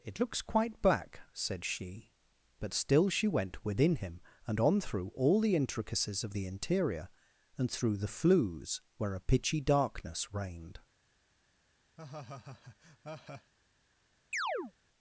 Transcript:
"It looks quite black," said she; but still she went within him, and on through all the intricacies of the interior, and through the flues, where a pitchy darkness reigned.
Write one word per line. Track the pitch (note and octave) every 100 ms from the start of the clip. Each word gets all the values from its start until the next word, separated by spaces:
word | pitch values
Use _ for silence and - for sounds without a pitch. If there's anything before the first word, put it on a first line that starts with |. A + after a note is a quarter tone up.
"It | - G2
looks | A#3+ -
quite | - A3 A3+ -
black," | F#3+ A#2+ - - -
said | - - F#2
she; | - - F2+ F#2+ - _ _ _ _ _
but | G2+
still | - - C#3 F#3+
she | - G#3+
went | D3+ F#2+ -
within | G#2 G2+ D#3+ D3
him, | F#2 F2 - - -
and | G#2+
on | A#2+ G3+
through | - G2+ F#2
all | - C3 G#3
the | A3
intricacies | E3+ C3 - G#2+ - - G2
of | G#2+
the | G2
interior, | F#2+ F#2+ - F#3 D#3 D#2+ G2 _ _ _ _ -
and | B2
through | - A#2 G#2
the | G#2
flues, | - E3 F#3 G#2 D#2+ - - _
where | _ G#2
a | F#2+
pitchy | - C3 - D#3
darkness | C#3 C#3+ B2+ - E2+ D#2+ -
reigned. | G2+ F#2+ E2+ E2 G2+ _ _ _ _ _ _ _ _ _ _ _ - D3+ D3+ A#2 C#3 C#3 C3 - - E3+ C#3+ D3+ D#3 - C#3 _ _ _ _ _ _ _ _ _ - A#5+ C#5 C4 _ _ _